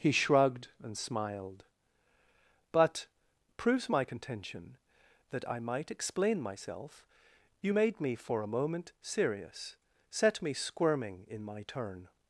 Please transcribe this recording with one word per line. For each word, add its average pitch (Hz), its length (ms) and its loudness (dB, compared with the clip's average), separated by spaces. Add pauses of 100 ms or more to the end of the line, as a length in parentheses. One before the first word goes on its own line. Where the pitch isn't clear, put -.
He 151 100 6
shrugged 135 580 4 (120)
and 110 160 -8
smiled. 101 680 -4 (1080)
"But - 360 4 (500)
proves 240 320 2
my 139 160 4
contention. 107 760 -8 (540)
That 127 180 -6
I 123 80 -2
might 120 320 -4
explain 202 500 0
myself, 98 640 -8 (580)
you 196 120 0
made 214 300 2
me 131 140 0
for 110 260 -2
a 107 160 -2
moment 165 340 -2 (100)
serious, - 760 -2 (320)
set - 320 2
me 156 100 -2
squirming 127 760 0
in 107 160 -8
my 104 180 -8
turn." 95 460 -8 (200)